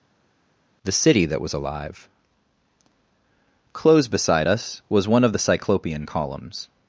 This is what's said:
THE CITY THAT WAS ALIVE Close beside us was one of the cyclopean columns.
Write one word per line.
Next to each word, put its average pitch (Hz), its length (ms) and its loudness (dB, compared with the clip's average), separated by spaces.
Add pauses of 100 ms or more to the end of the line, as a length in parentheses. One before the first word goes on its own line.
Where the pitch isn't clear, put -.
(840)
THE 98 100 -4
CITY 113 340 2
THAT 71 160 -4
WAS 78 100 -8
ALIVE 73 560 -10 (1700)
Close 156 340 4
beside 87 400 0
us - 420 -4
was 101 200 2
one 120 160 4
of 110 100 2
the - 60 -2
cyclopean 85 680 -2
columns. 73 640 -8 (220)